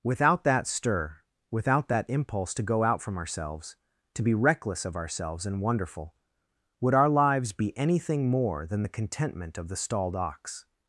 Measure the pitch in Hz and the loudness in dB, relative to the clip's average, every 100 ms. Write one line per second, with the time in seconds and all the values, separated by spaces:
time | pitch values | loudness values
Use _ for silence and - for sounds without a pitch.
0 | 120 127 147 175 143 131 - - 123 95 | -2 4 4 6 4 2 0 -2 0 0
1 | 78 78 _ _ _ 113 131 139 - 117 | -2 -10 _ _ _ -2 2 2 2 -2
2 | 101 139 143 107 92 - 104 113 110 101 | 0 -4 -2 -4 -4 -4 0 2 2 0
3 | - 95 82 - 76 78 - - _ _ | -2 -6 -6 -6 -6 -8 -12 -20 _ _
4 | _ - 113 110 131 160 107 87 95 85 | _ -2 2 4 4 2 -2 -4 -6 -6
5 | 82 - 82 82 101 98 104 117 87 - | -8 -6 -6 -4 -4 -2 0 0 -2 -8
6 | 78 _ _ _ _ _ _ _ 127 131 | -14 _ _ _ _ _ _ _ 4 6
7 | 147 147 143 139 123 - 104 - 147 175 | 6 6 4 4 -2 -2 -2 0 0 2
8 | - 147 131 127 120 73 80 104 104 - | 0 0 2 2 0 -2 -4 -4 -4 -4
9 | 110 - 151 - 85 90 85 95 - 107 | -6 -2 -4 -4 -10 -8 -8 -8 -4 -2
10 | 92 92 87 76 - - _ _ | -2 -2 -4 -6 -16 -16 _ _